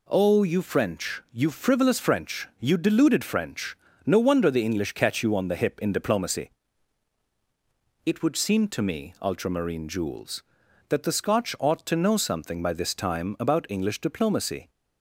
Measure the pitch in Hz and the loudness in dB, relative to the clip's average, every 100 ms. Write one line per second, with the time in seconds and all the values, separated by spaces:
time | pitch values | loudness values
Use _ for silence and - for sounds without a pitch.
0 | _ 175 208 208 196 180 - 143 101 80 | _ 2 6 4 4 0 0 0 0 -4
1 | - - _ 117 151 135 - 254 262 - | -8 -10 _ -2 -2 0 2 4 4 2
2 | - 104 - - - _ 120 180 214 214 | 2 0 -2 -12 -12 _ 0 2 4 6
3 | 294 208 - 98 76 - - - _ _ | 6 4 0 -4 -4 -10 -12 -14 _ _
4 | - 202 240 277 175 127 113 107 101 - | 2 4 6 4 4 2 0 0 -2 0
5 | 117 - 113 104 92 87 107 - 104 92 | 0 2 0 0 -2 0 -2 -2 -2 -2
6 | - 104 90 - 69 _ _ _ _ _ | 0 0 0 -6 -8 _ _ _ _ _
7 | _ _ _ _ _ _ _ _ _ _ | _ _ _ _ _ _ _ _ _ _
8 | - 160 160 135 - 214 208 - 98 78 | -6 -2 -4 -2 0 2 2 -2 -2 -4
9 | 69 - 95 92 95 87 85 82 78 90 | -10 -6 -6 -4 -4 -4 -4 -6 -6 -4
10 | 78 57 53 - _ _ _ _ _ 147 | -4 -6 -12 -14 _ _ _ _ _ -2
11 | 175 - - 220 233 - 139 156 - 165 | -2 -4 0 -2 -2 -4 -2 -2 -2 0
12 | 190 220 - 85 - 87 87 85 87 - | 2 0 0 -4 -4 -4 -4 -4 -6 -4
13 | 98 82 90 104 120 160 - 101 95 - | -4 -2 -6 -2 0 -2 -2 -4 -4 -4
14 | 160 - 220 143 - 71 - _ _ _ | -8 -2 0 0 -4 -8 -12 _ _ _